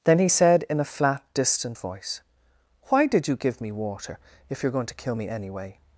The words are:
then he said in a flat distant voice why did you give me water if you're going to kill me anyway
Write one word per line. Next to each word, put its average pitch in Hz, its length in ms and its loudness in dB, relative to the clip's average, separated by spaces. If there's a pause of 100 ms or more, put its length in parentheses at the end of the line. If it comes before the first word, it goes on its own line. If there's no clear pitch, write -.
then 165 160 6
he 185 100 4
said 175 440 6
in 151 80 0
a 143 60 0
flat 139 380 0 (120)
distant 127 440 -2
voice - 460 -10 (640)
why 277 180 4
did 190 220 2
you 139 80 0
give 123 240 -2
me 107 120 -8
water 104 460 -8 (320)
if 135 120 -6
you're 135 100 0
going 127 160 -4
to - 60 -14
kill 120 220 -6
me 110 140 -6
anyway 98 500 -10 (200)